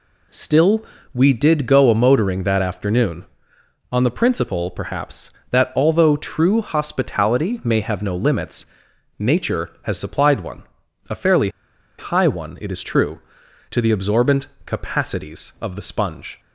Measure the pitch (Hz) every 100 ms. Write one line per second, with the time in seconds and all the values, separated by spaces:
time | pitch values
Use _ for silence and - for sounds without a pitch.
0 | _ _ _ - - 151 175 220 - -
1 | - 120 139 117 147 160 120 135 135 110
2 | 127 135 98 92 92 98 92 - 101 117
3 | 104 82 - _ _ _ _ _ _ 123
4 | 127 - 247 240 - 87 87 - 95 87
5 | - - - _ _ 127 127 127 151 160
6 | 160 147 - - 170 220 - 151 147 -
7 | 123 - 104 123 175 240 117 110 101 101
8 | 98 90 123 117 82 - - _ _ _
9 | _ _ 104 175 - 85 85 _ - 98
10 | 101 - 147 123 82 - - _ _ _
11 | _ 107 185 175 101 - _ _ _ -
12 | - 180 175 87 78 82 104 92 - 147
13 | 82 82 _ _ _ _ _ - 113 104
14 | 95 110 127 139 - _ - - - -
15 | 135 95 78 78 - _ 98 92 - -
16 | 98 76 - - _